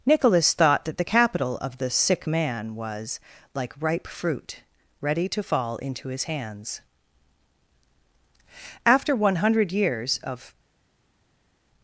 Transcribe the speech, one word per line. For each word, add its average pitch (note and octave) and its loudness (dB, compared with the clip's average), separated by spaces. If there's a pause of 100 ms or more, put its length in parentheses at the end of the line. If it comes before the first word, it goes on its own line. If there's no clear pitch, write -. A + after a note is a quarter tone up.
Nicholas B3 4
thought D3 4
that D#3 -6
the F3 -2
capital E3 0
of B2+ -6
the C3 -4
"sick - 0
man" A#2+ -2
was, A2 -8 (340)
like C3+ -6
ripe D#3+ -2
fruit, - -6 (400)
ready D3+ 0
to G3+ -4
fall A#2+ -2
into C3+ -8
his C3 -6
hands. A2 -8 (2000)
After C4+ 4
one G#3 4
hundred G#3 2
years C3+ 0
of B2+ -10 (1300)